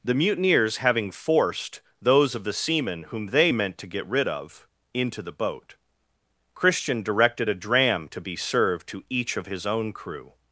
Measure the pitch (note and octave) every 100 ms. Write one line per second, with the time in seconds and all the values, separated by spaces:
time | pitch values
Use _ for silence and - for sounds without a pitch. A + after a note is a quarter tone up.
0 | A2 B2+ F#3 F3+ F#3 D3+ A2 - B2+ A#2
1 | G2+ - - D#3+ F#2 E2+ - - _ _
2 | A2+ C#3 C#3 A2+ G2+ G2+ - D#3+ A#2 E2+
3 | D#2+ A2+ G#2 C3+ E3+ A#2+ G2 F2+ F#2+ G2
4 | F2 B2+ G#2+ D2+ D2 - _ _ _ B2
5 | B2+ A2+ F2+ - G#2+ C#2+ _ - _ _
6 | _ _ _ _ _ - F3+ F3+ - A#2
7 | G#2 G#2 A#2+ - A2 F#2+ G2+ B2 C3 F#2
8 | D2+ A2 F2+ F2 - B2+ G#2 F2 - G2
9 | - B2+ A#2 G#2+ F2+ F#2+ G2+ A2+ A2 -
10 | - D2 B1+ _ _